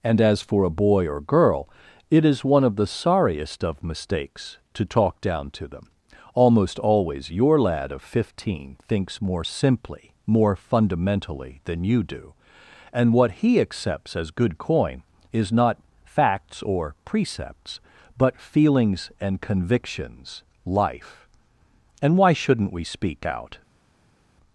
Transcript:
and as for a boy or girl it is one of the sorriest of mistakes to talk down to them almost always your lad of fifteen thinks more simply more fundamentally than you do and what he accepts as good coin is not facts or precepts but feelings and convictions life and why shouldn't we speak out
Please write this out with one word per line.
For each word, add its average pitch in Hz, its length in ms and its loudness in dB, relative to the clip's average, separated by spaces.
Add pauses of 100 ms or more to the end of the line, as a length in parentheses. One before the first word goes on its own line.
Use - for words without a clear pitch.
and 113 160 2
as 107 220 4
for 101 220 0
a 90 60 0
boy 98 380 2
or 73 140 -6
girl 95 480 2 (400)
it 156 160 4
is 143 180 2
one 135 220 4
of 110 100 2
the 104 120 0
sorriest 107 760 -2
of 82 180 -6
mistakes - 760 -8 (160)
to - 100 -4
talk 95 380 0
down 78 280 -4
to - 160 -14
them 69 220 -18 (460)
almost 117 460 4
always 82 500 0
your 135 320 2
lad 78 300 -2
of 67 100 -12
fifteen 76 760 -6 (100)
thinks 98 360 -4
more 92 240 -4
simply - 680 -4 (120)
more 107 300 4
fundamentally 90 1080 -2
than 85 180 -6
you 113 180 2
do - 300 -12 (640)
and 120 180 2
what 120 200 4 (120)
he 233 160 4
accepts - 560 -6
as 82 140 -4
good 104 280 -2
coin 90 440 -2 (320)
is 110 180 -2
not 117 260 2 (240)
facts - 600 -2
or 87 420 -4
precepts - 800 -8 (340)
but 131 240 0
feelings 131 800 2
and 98 220 -4
convictions 87 1000 -4 (220)
life 90 640 -4 (720)
and 151 160 2
why 185 160 4
shouldn't 110 400 0
we 85 140 -8
speak - 420 -6
out 62 320 -8 (960)